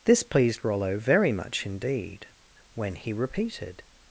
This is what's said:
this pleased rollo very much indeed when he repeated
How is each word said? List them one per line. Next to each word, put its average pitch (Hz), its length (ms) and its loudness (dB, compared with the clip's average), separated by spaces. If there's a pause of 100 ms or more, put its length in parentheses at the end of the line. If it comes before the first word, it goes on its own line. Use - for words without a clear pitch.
this 233 180 6
pleased 120 420 2
rollo 101 320 0
very 139 340 4
much - 340 -4
indeed 98 600 -6 (480)
when 101 220 -6
he - 180 -6
repeated 127 720 -6 (260)